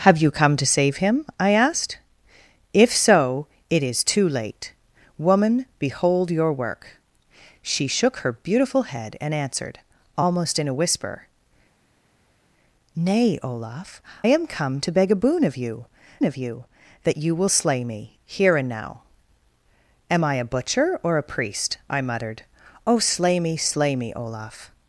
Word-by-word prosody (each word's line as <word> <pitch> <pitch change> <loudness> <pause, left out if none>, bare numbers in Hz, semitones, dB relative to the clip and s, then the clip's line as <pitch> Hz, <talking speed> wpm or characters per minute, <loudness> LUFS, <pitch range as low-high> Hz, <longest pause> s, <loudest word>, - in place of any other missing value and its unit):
"Have 190 -4 +9
you 155 -2 +3
come 145 0 +3
to 140 - -1
save 140 +1 +3
him?" 230 +11 0
I 195 +1 +3
asked. 280 - +2 0.7
"If 235 +4 +7
so, 150 - +4 0.2
it 165 -2 +2
is 125 -4 +1
too 205 -3 +3
late. 120 - -6 0.5
Woman, 210 +9 +3
behold 175 +6 0
your 160 -1 +1
work." 125 -6 -8 0.6
She 145 - -1
shook 250 - +1
her 125 +1 -6
beautiful 260 +6 +2
head 115 - -10
and 150 +1 -4
answered, 145 -4 -5 0.4
almost 175 -4 +1
in 155 -2 -2
a 135 - -3
whisper: 165 +6 -2 1.7
"Nay, 200 +6 +2
Olaf, 125 - -10 0.3
am 310 +6 +4
come 140 - -4
to 180 - -3
beg 190 +3 +3
a - - +6
boon 275 - +1
of 140 - +1
you 120 -1 -8 0.4
of 140 - 0
you: 125 -1 -9 0.4
that 160 -2 0
you 165 +2 -1
will 190 +4 0
slay 135 -10 +2
me, 110 -1 -11
here 185 -4 +3
and 135 -3 -2
now." 110 -3 -10 1.1
"Am 170 -1 +2
I 145 -3 0
a 120 -1 -5
butcher 270 - 0
or 170 -2 +1
a 150 - -8
priest?" 105 -5 -3
I 140 0 0
muttered. 115 -3 -6 0.5
"Oh, 235 +1 +5
slay 180 -4 +2
me, 165 -1 -2
slay 145 -2 0
me, 120 -3 -6
Olaf!" 115 -2 -12
155 Hz, 155 wpm, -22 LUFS, 130-195 Hz, 1.7 s, Have